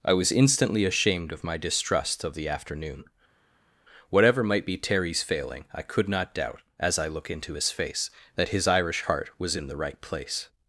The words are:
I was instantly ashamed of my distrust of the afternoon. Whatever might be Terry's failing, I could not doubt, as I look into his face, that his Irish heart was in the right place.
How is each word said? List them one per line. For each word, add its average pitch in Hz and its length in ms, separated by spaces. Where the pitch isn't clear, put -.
I 92 100
was 95 180
instantly 127 520
ashamed 90 480
of 80 120
my 82 140
distrust - 640
of 78 100
the 76 160
afternoon. 73 540
Whatever 117 340
might 101 220
be 92 120
Terry's 90 460
failing, 67 400
I - 80
could - 260
not 95 280
doubt, 60 260
as 87 220
I 80 80
look 78 220
into 80 260
his 73 160
face, - 400
that 90 140
his 95 180
Irish 90 360
heart - 340
was 85 180
in 73 120
the 71 100
right 73 240
place. - 480